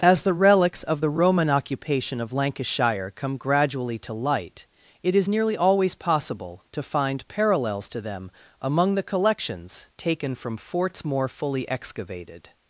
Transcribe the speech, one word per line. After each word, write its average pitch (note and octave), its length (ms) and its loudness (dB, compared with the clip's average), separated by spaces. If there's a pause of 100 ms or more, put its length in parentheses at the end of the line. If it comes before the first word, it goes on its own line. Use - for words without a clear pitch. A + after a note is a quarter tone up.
As F3+ 200 6
the F#3+ 100 2
relics F#3 480 6
of D3+ 220 0
the D3+ 100 2
Roman E3+ 400 4
occupation C3+ 720 -2
of A2+ 120 -4
Lancashire B2 800 0
come C3+ 260 -4
gradually C3+ 640 0
to - 140 -10
light, A2+ 560 -4 (340)
it F3+ 140 2
is F#3+ 120 4
nearly A3 300 0
always F#3+ 380 4
possible G2+ 680 -2 (100)
to D3 100 -4
find C3+ 460 -2
parallels C3 600 0
to A2+ 140 -6
them F#2+ 280 -8 (300)
among E3+ 360 2
the G3 60 0
collections F3+ 840 -4 (100)
taken D3 380 -2
from A2+ 240 -6
forts F3+ 440 -4
more C3+ 280 0
fully C#3 400 -4
excavated. F2+ 800 -8 (200)